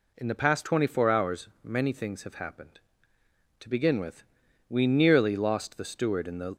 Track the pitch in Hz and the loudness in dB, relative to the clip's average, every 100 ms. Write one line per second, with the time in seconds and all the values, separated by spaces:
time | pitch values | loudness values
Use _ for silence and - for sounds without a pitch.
0 | _ - 120 110 147 151 - 160 147 - | _ -10 -8 0 0 0 0 0 0 2
1 | 113 110 92 87 - _ 110 117 135 120 | 2 2 0 -4 -10 _ -8 -4 -4 -4
2 | 107 95 98 - 85 - 78 - _ _ | -8 -8 -14 -12 -12 -12 -20 -20 _ _
3 | _ _ _ _ _ _ 113 123 160 123 | _ _ _ _ _ _ -6 0 0 0
4 | 85 - _ _ _ _ _ 120 127 135 | -4 -12 _ _ _ _ _ 0 2 4
5 | 165 151 107 101 107 107 - - 95 - | 6 6 4 0 0 -2 -6 -12 -14 -4
6 | 120 95 85 87 90 | -2 -2 -4 -8 -8